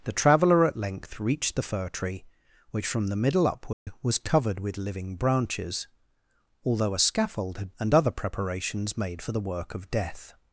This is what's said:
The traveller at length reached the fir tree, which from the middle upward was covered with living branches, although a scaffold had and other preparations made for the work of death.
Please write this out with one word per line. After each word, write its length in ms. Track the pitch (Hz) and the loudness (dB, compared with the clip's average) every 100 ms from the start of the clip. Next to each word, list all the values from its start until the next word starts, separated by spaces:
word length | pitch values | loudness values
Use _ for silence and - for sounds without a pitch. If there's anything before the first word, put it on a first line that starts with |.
The 80 | - | -4
traveller 540 | - 147 156 175 170 | 2 6 6 6 6
at 120 | 165 117 | 4 2
length 420 | 104 98 - - | -6 -6 -10 -4
reached 360 | 110 151 - | -2 0 0
the 60 | - | -2
fir 260 | - 101 92 | -2 -4 -4
tree, 380 | - 95 95 - _ _ _ _ | -4 -6 -6 -12 _ _ _ _
which 160 | 107 - | -4 -2
from 200 | 117 101 | -2 -2
the 80 | |
middle 320 | 101 123 180 147 | 0 2 2 2
upward 440 | - - 110 - - | -2 -10 -10 -10 -4
was 160 | 123 - | 0 0
covered 420 | - 160 113 95 | 4 2 2 -2
with 200 | 101 98 | -4 -4
living 360 | 98 92 92 | -6 -6 -8
branches, 720 | 90 127 131 117 - 90 - - _ _ _ _ _ _ _ | -2 0 2 0 -4 -4 -4 -6 _ _ _ _ _ _ _
although 300 | 131 113 107 | -2 0 2
a 40 | 95 | 4
scaffold 600 | - - 220 - 92 90 | 4 4 -2 -2 -6 -6
had 120 | 95 - | -8 -4
and 160 | 110 | 4
other 180 | 147 139 | 4 4
preparations 840 | - 98 - 95 92 - 104 104 - | -2 -6 -4 -4 -4 -4 -2 -2 -2
made 260 | 95 87 | -4 -6
for 120 | - | -4
the 100 | 113 | -4
work 300 | 95 87 85 95 | -2 -4 -6 -10
of 160 | 95 | -4
death. 420 | 113 87 - - - _ | -2 -2 -8 -16 -20 _